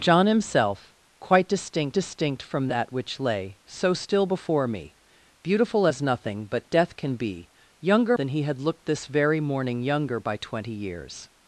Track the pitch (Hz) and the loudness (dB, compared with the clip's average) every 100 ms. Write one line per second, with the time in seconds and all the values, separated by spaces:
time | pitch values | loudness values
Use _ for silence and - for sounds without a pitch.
0 | - 170 202 220 - 147 107 101 - _ | 6 6 6 2 2 2 2 -2 -12 _
1 | _ _ - 185 185 196 - 165 143 190 | _ _ 4 4 4 -4 -2 -2 0 -2
2 | - - 156 131 - 147 131 120 113 127 | -4 -4 -2 -2 -6 -2 -2 -2 -2 -6
3 | 123 - 131 104 95 - - - 185 175 | -6 -4 -2 -2 -6 -14 -20 -2 0 0
4 | - 202 190 185 - 156 127 104 71 _ | 0 2 2 -2 0 0 2 -4 -8 _
5 | _ _ _ _ 165 208 233 214 180 143 | _ _ _ _ -2 2 2 4 2 2
6 | 143 123 113 104 107 120 - 165 175 - | 0 0 -2 -8 -4 -6 2 2 2 -2
7 | 147 120 113 85 85 _ _ _ 165 214 | -6 -4 -4 -6 -14 _ _ _ 2 2
8 | 226 240 139 151 147 131 147 160 - 151 | 4 0 0 -2 -2 -2 -4 -4 -4 -4
9 | - 143 147 156 151 135 127 120 127 147 | 0 2 2 2 0 -2 -2 -2 -2 0
10 | 143 117 110 107 - 113 110 107 98 85 | 0 -2 -4 -6 -6 -8 -8 -8 -8 -8
11 | 67 - - _ | -12 -16 -20 _